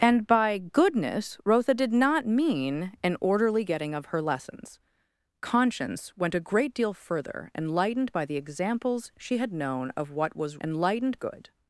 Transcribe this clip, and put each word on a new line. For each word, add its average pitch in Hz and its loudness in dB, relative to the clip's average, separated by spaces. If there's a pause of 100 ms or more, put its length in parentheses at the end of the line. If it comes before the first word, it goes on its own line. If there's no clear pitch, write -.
And 240 6
by 220 4
"goodness" 208 2
Rotha 240 4
did 240 0
not 277 4
mean 185 0 (100)
an 180 0
orderly 214 2
getting 156 -2
of 147 -6
her 165 -2
lessons. - -6 (640)
Conscience - 0
went 175 0
a 180 0
great 220 0
deal 214 -2
further, - -8
enlightened 196 -2
by 160 -2
the 147 -4
examples 226 -4
she - -4
had 233 -4
known 135 -4
of 147 -6
what 151 -2
was 147 -6
enlightened 196 0
good. - -10 (180)